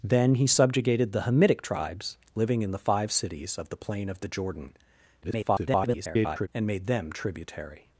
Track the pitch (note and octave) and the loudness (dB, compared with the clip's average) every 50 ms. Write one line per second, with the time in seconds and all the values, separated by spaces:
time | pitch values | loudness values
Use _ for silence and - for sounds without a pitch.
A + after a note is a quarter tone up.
0 | - G2+ B2 B2 B2 B2+ C3+ A#2+ C3+ C3 - - C#3 C3 B2+ C3+ A2+ B2 A#2+ A#2 | 2 4 4 6 6 4 4 4 4 4 6 4 4 4 4 0 2 2 2 2
1 | B2+ G#2+ G2+ G#2+ F2+ A#2+ B2 C#3+ F#3+ G#3+ B2 - - - - D#2+ D#2 D#2 E2 G#2+ | 0 0 0 -2 0 2 4 6 6 4 4 0 -2 -6 -4 -4 -4 -6 -6 -10
2 | - - - _ _ _ _ G#2+ A2+ A2 B2 A#2 G#2+ F#2+ F#2+ G2 _ - G2+ G#2 | -12 -12 -14 _ _ _ _ -2 0 0 0 -2 -2 -2 -4 -2 _ 0 2 2
3 | G#2+ G#2+ - - - F2 E2+ D2 D#2 - - - E2+ - E2+ - - - G#2 G2+ | 0 -2 -2 -4 -4 -4 -8 -8 -8 -8 -8 -8 -8 -10 -10 -10 -8 -6 -6 -4
4 | G2+ G2 F#2 - - F#2+ - G2+ F#2+ F#2+ E2+ D#2 C#2 C2 - _ _ _ _ _ | -4 -6 -6 -8 -8 -6 -6 -4 -4 -4 -6 -8 -12 -14 -18 _ _ _ _ _
5 | _ _ _ _ - E2+ - A2+ G#2+ - G#2 G2 F#2+ - C3 F#2+ G2 A2+ B2 - | _ _ _ _ -8 -4 -4 -2 2 2 2 2 2 2 2 2 4 2 0 -2
6 | G2 F2 - A2 G#2+ F2 D#2 - G2+ - - A#2 G#2+ G#2+ G#2 F#2 F#2 G#2+ B2 A2+ | -4 0 2 2 2 2 0 -4 -4 -4 -2 -2 0 0 -2 -2 0 0 -2 -2
7 | F2 D#2 D#2 - - G#2+ E2 E2+ E2 - - E2 D2+ C#2+ D2 D#2+ _ _ _ | -2 -6 -10 -6 -6 -6 -6 -6 -12 -10 -10 -12 -12 -12 -14 -18 _ _ _